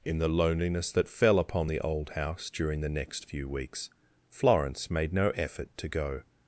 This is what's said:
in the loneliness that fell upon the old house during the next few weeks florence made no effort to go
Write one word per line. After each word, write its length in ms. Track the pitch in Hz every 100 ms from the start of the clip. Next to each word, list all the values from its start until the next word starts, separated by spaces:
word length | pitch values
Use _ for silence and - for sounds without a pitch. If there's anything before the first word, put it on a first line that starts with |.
in 140 | - 80
the 100 | 80
loneliness 640 | 82 82 82 87 87 85
that 140 | 90 -
fell 300 | - 113 98
upon 320 | 82 92 80
the 140 | 78
old 300 | 78 78 76
house 420 | - 76 80 -
during 300 | - 78 76
the 80 | 76
next 380 | 76 69 - -
few 220 | 71 67
weeks 400 | 69 65 - - _ _ _ _
florence 640 | - 131 95 69 - -
made 220 | 80 80
no 180 | 92 101
effort 380 | - 78 - - -
to 120 | 73
go 340 | 80 71 65 - _